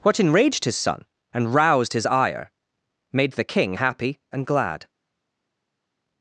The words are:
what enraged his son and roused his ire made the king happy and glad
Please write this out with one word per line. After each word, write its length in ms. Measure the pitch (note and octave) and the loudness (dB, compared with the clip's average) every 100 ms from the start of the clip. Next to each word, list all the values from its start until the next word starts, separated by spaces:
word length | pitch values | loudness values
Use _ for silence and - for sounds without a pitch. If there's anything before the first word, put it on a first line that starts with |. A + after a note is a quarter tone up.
what 180 | G3+ G#3+ | 2 2
enraged 460 | F3 E3+ C#4+ - | 4 4 2 0
his 100 | - | -4
son 280 | - - - - _ _ | -2 -4 -4 -12 _ _
and 220 | A#2+ A2+ | -4 0
roused 400 | C3+ D#3+ C#3+ A#2 | 2 4 2 0
his 140 | A#2+ G#2 | -2 0
ire 460 | C3 A2+ B1+ D2 _ _ _ _ _ _ | 0 0 -4 -12 _ _ _ _ _ _
made 220 | C3 C#3 | -2 -2
the 120 | B2 | -2
king 300 | A2 G3+ A2 | -2 -2 -2
happy 480 | F#2 C3 B2 B2 C#3+ _ | -2 -2 -2 -8 -8 _
and 140 | C3+ C3 | -8 -2
glad 400 | C#3+ G2+ D#2 - _ _ _ _ _ _ _ _ _ _ _ _ _ | -2 -2 -6 -14 _ _ _ _ _ _ _ _ _ _ _ _ _